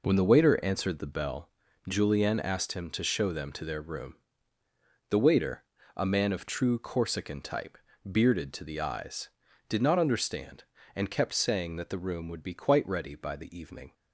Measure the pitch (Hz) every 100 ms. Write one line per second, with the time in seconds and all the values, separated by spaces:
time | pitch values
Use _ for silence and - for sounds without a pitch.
0 | - 95 92 131 160 - 95 95 95 78
1 | 73 76 71 65 - _ _ _ - 92
2 | 104 104 104 110 - 95 - 95 87 -
3 | - - 101 80 71 - 78 78 78 78
4 | 65 - _ _ _ _ _ _ _ _
5 | _ 104 139 147 71 62 _ _ - -
6 | 95 98 101 92 - - 127 120 - 131
7 | 113 - - 73 - - - - _ _
8 | 98 98 120 98 69 - 78 78 76 55
9 | - - - _ _ _ _ 107 131 180
10 | 160 117 - 76 69 69 _ _ - -
11 | 101 - - - - 104 85 82 85 95
12 | 90 85 82 82 92 92 - 143 - 92
13 | 73 71 71 73 80 85 80 - - _
14 | _